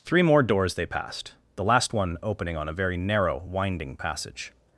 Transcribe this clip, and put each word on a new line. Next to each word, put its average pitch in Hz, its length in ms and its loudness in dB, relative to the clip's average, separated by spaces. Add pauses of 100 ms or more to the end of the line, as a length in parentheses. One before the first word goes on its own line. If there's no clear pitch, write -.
Three 175 200 4
more 151 200 6
doors 98 300 2
they 87 120 -2
passed, - 500 -8 (200)
the 101 80 -6
last 120 300 4
one 92 300 0
opening 87 340 -4
on 76 100 -4
a 78 60 -6
very 90 240 -2
narrow, 90 460 0
winding 87 540 -4
passage. - 560 -8 (240)